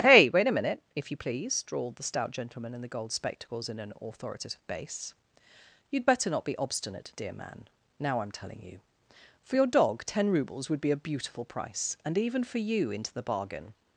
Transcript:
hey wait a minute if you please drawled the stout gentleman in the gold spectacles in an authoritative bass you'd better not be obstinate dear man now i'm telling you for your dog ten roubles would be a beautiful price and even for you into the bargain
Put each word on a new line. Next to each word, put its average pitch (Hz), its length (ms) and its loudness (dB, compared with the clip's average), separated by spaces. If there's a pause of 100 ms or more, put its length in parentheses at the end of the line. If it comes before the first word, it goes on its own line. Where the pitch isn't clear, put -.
hey 220 280 12
wait 185 180 6
a 262 40 4
minute 139 300 0 (140)
if - 160 -4
you 147 60 -4
please 143 440 -4
drawled 123 360 -4
the - 120 -6
stout 123 220 -2
gentleman 120 420 -8
in 120 80 -8
the 123 60 -8
gold 113 240 -6
spectacles - 580 -6
in 110 100 -8
an 104 220 -10
authoritative 110 640 -10
bass - 480 -8 (800)
you'd 269 160 0
better 254 240 4
not 143 160 -2
be 143 100 -2
obstinate - 640 -6
dear 98 160 -6
man 95 340 -14 (320)
now 135 220 0
i'm 104 100 -6
telling - 300 -12
you 92 180 -14 (640)
for - 140 0
your 269 100 6
dog 156 380 4
ten 208 260 0
roubles 131 400 0
would 151 100 2
be 147 120 2
a 143 140 -2
beautiful 135 380 -4
price - 600 -6
and 160 120 -2
even 240 280 0
for 240 140 -6
you 208 340 0
into 104 200 -6
the 120 120 -8
bargain 101 500 -4 (220)